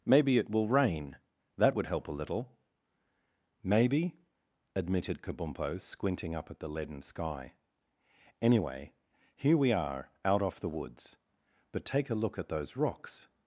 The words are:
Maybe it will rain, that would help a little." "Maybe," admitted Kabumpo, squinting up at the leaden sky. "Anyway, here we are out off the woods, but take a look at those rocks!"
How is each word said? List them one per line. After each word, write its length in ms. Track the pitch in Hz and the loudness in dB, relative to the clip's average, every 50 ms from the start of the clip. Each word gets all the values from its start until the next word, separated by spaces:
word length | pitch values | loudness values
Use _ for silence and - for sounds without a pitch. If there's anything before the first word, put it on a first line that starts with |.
| _ | _
Maybe 320 | 120 127 151 143 135 131 | 6 6 6 6 6 4
it 120 | 117 - - | 2 2 2
will 180 | 107 110 110 | 0 0 2
rain, 500 | 107 127 143 139 104 82 76 73 71 71 - _ _ _ _ _ _ _ | 4 4 4 4 4 2 -2 -4 -8 -12 -16 _ _ _ _ _ _ _
that 180 | - 101 131 - | 2 2 4 4
would 140 | 110 90 | 2 -2
help 220 | 82 90 78 - - | -2 -2 -4 -4 -6
a 40 | |
little." 460 | 76 71 76 76 82 104 131 - _ _ _ _ _ _ _ _ _ _ _ _ _ _ _ _ _ _ _ _ _ _ | -8 -8 -4 -4 -4 -4 -4 -8 _ _ _ _ _ _ _ _ _ _ _ _ _ _ _ _ _ _ _ _ _ _
"Maybe," 540 | - 92 101 110 120 123 131 156 175 175 - _ _ _ _ _ _ _ _ _ _ _ _ | 0 4 4 6 6 4 2 0 0 -2 -6 _ _ _ _ _ _ _ _ _ _ _ _
admitted 460 | 98 85 82 95 92 82 - 87 - | -4 -2 0 0 0 0 -2 -6 -6
Kabumpo, 580 | - - 73 71 85 78 71 - 73 71 80 92 | -6 -10 -6 -6 -6 -6 -4 -4 -4 -4 -4 -6
squinting 540 | - - - _ - 95 92 - - 82 82 | -8 -10 -8 _ -2 -2 -2 -2 -4 -6 -6
up 160 | 80 - - | -6 -6 -10
at 100 | 78 _ | -12 _
the 80 | - 76 | -10 -8
leaden 340 | 76 80 78 73 73 69 | -6 -6 -6 -6 -10 -12
sky. 520 | 73 - - - 85 80 76 67 64 64 _ _ _ _ _ _ _ _ _ _ _ _ _ _ _ - _ _ | -14 -12 -8 -6 -4 -4 -4 -6 -10 -14 _ _ _ _ _ _ _ _ _ _ _ _ _ _ _ -20 _ _
"Anyway, 540 | 113 117 123 110 82 69 65 67 71 - _ _ _ _ _ _ _ _ _ | 2 4 4 4 2 0 -6 -8 -12 -14 _ _ _ _ _ _ _ _ _
here 220 | _ - 139 165 | _ 2 4 4
we 160 | 151 139 127 | 4 4 4
are 380 | 110 90 78 71 67 67 - _ _ _ - | 4 2 2 0 -4 -6 -8 _ _ _ 2
out 180 | 95 98 101 | 2 2 4
off 180 | 101 92 - - | 2 -2 -2 -4
the 80 | - 87 | -6 -6
woods, 480 | 78 78 69 62 60 - - - - _ _ _ _ _ _ _ _ _ _ _ | -4 -4 -8 -8 -10 -12 -14 -14 -14 _ _ _ _ _ _ _ _ _ _ _
but 120 | - 104 - | -10 -8 -6
take 260 | - - 139 139 - | -2 -2 -2 -2 -2
a 40 | 117 | -2
look 240 | 107 110 107 - - | -2 -2 -2 -4 -6
at 100 | 82 - | -6 -4
those 280 | 82 78 73 76 - | -4 -4 -4 -6 -4
rocks!" 520 | 127 151 120 87 - - - - - - _ _ _ _ | -2 -2 -2 -4 -8 -14 -14 -14 -14 -16 _ _ _ _